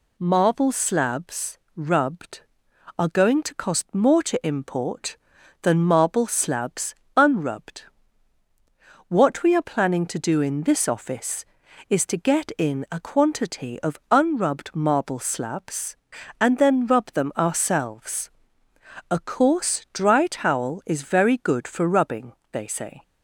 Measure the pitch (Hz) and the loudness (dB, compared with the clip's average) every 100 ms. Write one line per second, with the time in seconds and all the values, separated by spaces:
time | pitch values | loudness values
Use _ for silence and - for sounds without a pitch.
0 | _ _ 175 185 196 233 269 - - 175 | _ _ 2 4 4 2 0 0 -2 0
1 | 127 127 - - - - _ - 147 170 | 0 -4 -8 -10 -10 -12 _ -10 0 0
2 | 135 170 - - _ _ _ _ - - | 0 -6 -18 -20 _ _ _ _ -12 -4
3 | 170 - 196 285 - - - 165 - 190 | -2 2 4 2 -2 -8 -4 -4 -4 0
4 | 240 330 - - 160 143 139 131 135 - | 4 4 2 -4 -2 -4 -6 -6 -6 -6
5 | - - _ _ - _ 180 165 175 165 | -12 -14 _ _ -20 _ 2 4 4 4
6 | 165 233 233 - - 123 123 - - - | 4 2 -2 -2 -2 -4 -6 -8 -10 -12
7 | _ - 294 233 143 107 - - - _ | _ 2 4 2 -4 -8 -14 -20 -20 _
8 | _ _ _ _ _ _ _ _ _ - | _ _ _ _ _ _ _ _ _ -20
9 | _ 175 277 - 339 349 - - 190 175 | _ 4 4 4 2 2 0 0 2 2
10 | 175 170 175 156 143 143 165 294 - 117 | -2 -2 0 0 0 -2 0 0 0 -4
11 | - 131 - - - _ _ - - 190 | -6 -10 -8 -10 -12 _ _ -20 -4 -2
12 | - 175 - 294 302 - 156 135 - 170 | -2 -2 2 0 -2 -2 -2 -2 -6 -10
13 | - 285 302 294 208 - 123 120 160 - | -2 2 2 0 -8 -6 -10 -6 -6 -6
14 | _ 254 330 285 175 143 - 160 151 143 | _ 2 2 0 -2 -2 -6 -2 2 0
15 | - 127 - - 117 143 - - - - | 0 -8 -6 -6 -6 -8 -10 -10 -10 -14
16 | _ - - - 233 247 277 262 233 254 | _ -20 -20 0 0 4 4 4 2 0
17 | - - 139 - 170 160 - 175 120 110 | 0 -4 -4 0 -2 0 0 0 -2 -10
18 | - - - _ _ _ _ _ - - | -10 -10 -10 _ _ _ _ _ -20 -20
19 | _ 175 - - 254 349 - - - - | _ -6 -4 2 2 2 -2 -6 -8 -2
20 | 196 233 349 - 185 135 123 175 - 151 | 4 4 2 -2 0 0 -2 -6 -6 -6
21 | 139 185 208 254 - 127 - - 170 190 | 0 2 4 2 0 -2 -2 -4 0 2
22 | 160 113 123 _ _ 123 107 - 110 - | 0 -6 -12 _ _ -10 -8 -10 -10 -14
23 | _ _ | _ _